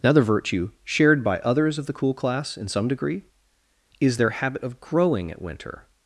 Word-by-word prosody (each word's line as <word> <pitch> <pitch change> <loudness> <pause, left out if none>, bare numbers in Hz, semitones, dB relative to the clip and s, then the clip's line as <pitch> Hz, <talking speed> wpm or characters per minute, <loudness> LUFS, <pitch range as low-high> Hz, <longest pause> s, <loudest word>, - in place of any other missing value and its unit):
Another 145 +4 +7
virtue, 105 -4 -1
shared 150 -3 +5
by 100 -4 0
others 155 +6 +1
of 150 - -6
the 140 - -5
cool 135 0 -1
class 130 +1 -4
in 105 - -9
some 100 +4 -1
degree, 125 - -3 0.7
is 130 -4 +3
their 115 -2 +3
habit 135 +6 -4
of 130 0 -9
growing 155 - 0
at - - -15
winter. - - -12
130 Hz, 190 wpm, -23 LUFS, 110-145 Hz, 0.7 s, Another